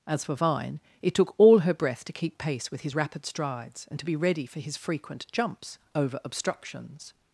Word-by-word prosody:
As 150 -1 -3
for 150 - -3
Vine, 155 0 -1 0.2
it 180 -1 0
took 190 -3 +3
all 220 +1 +12
her 175 0 +2
breath 145 -7 -3
to 170 - -9
keep 165 -1 -6
pace 135 -5 -5
with 135 - -8
his 150 0 -7
rapid 155 0 -3
strides, 135 -7 -6
and 150 - -9
to 150 - -10
be 165 -2 -1
ready 165 -3 0
for 155 +5 -12
his 145 0 -7
frequent 160 -4 -7
"jumps 235 -1 -4 0.2
"over 140 -2 -1
obstructions. - - -7
155 Hz, 205 wpm, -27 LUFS, 140-170 Hz, 0.2 s, all